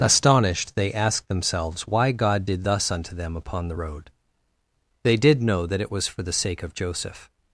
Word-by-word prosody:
Astonished, 120 - +5
they 100 -2 0
asked 110 +1 0
themselves 90 -2 -2
why 115 +3 +2
God 105 -5 0
did 95 -1 -4
thus 100 -1 +1
unto 85 0 -6
them 85 -1 -7
upon 85 +1 -7
the 80 - -7
road. 80 -5 -9 0.9
They 115 -1 +5
did 145 +4 +6
know 100 -7 0
that 95 +3 -3
it 105 - -5
was 95 -2 -1
for - - -9
the 90 - -7
sake 90 0 -1
of 85 - -11
Joseph. 90 -3 -7
95 Hz, 190 wpm, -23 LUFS, 85-110 Hz, 0.9 s, did